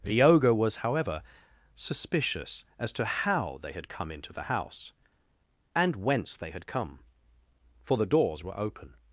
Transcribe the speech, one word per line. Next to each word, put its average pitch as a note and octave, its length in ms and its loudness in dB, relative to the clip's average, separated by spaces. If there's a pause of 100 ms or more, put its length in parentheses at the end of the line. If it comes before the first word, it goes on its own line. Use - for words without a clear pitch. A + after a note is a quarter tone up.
The A2 180 2
ogre C3+ 320 8
was, A2 240 2
however, A#2 440 -2 (540)
suspicious - 880 -4 (140)
as A#2+ 140 -4
to A#2 120 -2
how A2 560 -2
they D2+ 100 -8
had E2+ 160 -10
come E2 240 -8
into D2 220 -12
the - 100 -8
house, - 520 -6 (840)
and F3 200 4
whence G#2+ 420 0
they E2 140 -8
had F2 160 -12
come, D#2+ 320 -6 (840)
for C3 140 2
the G#2+ 80 2
doors F#2 380 2
were F2+ 140 -8
open. G#2 360 -8 (200)